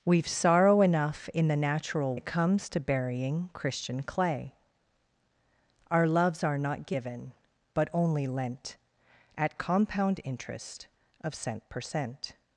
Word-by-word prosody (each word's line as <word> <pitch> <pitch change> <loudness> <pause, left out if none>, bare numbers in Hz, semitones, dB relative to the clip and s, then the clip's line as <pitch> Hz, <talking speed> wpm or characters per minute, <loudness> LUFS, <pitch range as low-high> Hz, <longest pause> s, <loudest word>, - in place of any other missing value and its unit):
We've 175 -3 +4
sorrow 185 +4 +7
enough 155 -6 +2
in 165 0 +2
the 150 - +2
natural 145 -2 -1
it 120 - -8
comes 175 +4 +1
to 175 - -2
burying 135 +5 -2
Christian 130 -1 -4
clay. 155 -4 -2 1.4
Our 165 -1 +5
loves 170 +1 +2
are 145 -2 +1
not 140 +1 -3
given, 125 -1 -6 0.4
but 155 -1 +1
only 165 -5 +1
lent, 130 0 -6 0.6
At 150 0 -2
compound 195 0 +1
interest 125 -2 -9 0.4
of 155 -2 -4
cent 110 -3 -7
per 125 - -8
cent. 135 -2 -6
150 Hz, 130 wpm, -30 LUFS, 130-170 Hz, 1.4 s, sorrow